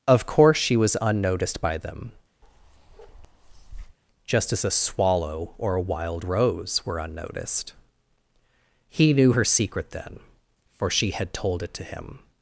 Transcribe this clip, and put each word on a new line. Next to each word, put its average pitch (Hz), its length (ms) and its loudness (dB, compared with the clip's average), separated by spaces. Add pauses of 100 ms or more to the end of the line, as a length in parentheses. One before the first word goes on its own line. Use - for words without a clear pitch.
Of 127 180 6
course 156 320 6
she - 180 2
was 110 260 4
unnoticed 95 600 0
by 80 160 -2
them, 80 340 -10 (2250)
just - 280 0
as 104 120 -2
a 98 60 0
swallow 85 880 -2
or 101 160 -2
a 92 60 0
wild 85 440 -4
rose 90 640 -2
were 82 140 -6
unnoticed. 82 760 -8 (1160)
He 156 240 4
knew 131 200 6
her 117 140 4
secret - 480 0
then, - 260 -12 (580)
for 92 140 -2
she 98 220 0
had - 200 -6
told 90 300 -4
it 85 120 -10
to 80 100 -12
him. - 360 -12 (220)